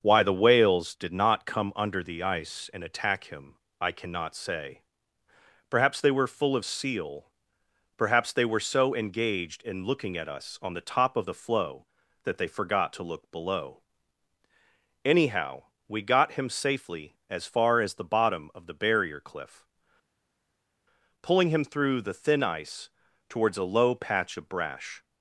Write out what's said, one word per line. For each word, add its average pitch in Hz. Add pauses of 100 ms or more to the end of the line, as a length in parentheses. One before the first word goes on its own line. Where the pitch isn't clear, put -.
Why 104
the 98
whales 101
did 85
not 104
come 101
under 101
the 85
ice 87
and 90
attack 98
him 69 (240)
I 87
cannot 87
say 76 (880)
perhaps 131
they 143
were 135
full 139
of 110
seal, 82 (640)
perhaps 117
they 120
were 110
so 131
engaged 101
in 95
looking 98
at 78
us -
on 90
the 85
top -
of 101
the 90
floe 85 (380)
that -
they 90
forgot 95
to 95
look 82
below; 82 (1200)
anyhow, 101 (240)
we 104
got 127
him 131
safely 87 (140)
as 90
far 117
as 104
the -
bottom 104
of 85
the 78
Barrier 98
cliff, - (1600)
pulling 180
him 156
through 139
the 98
thin 147
ice 80 (380)
towards 110
a 92
low 120
patch -
of 87
brash. 80 (160)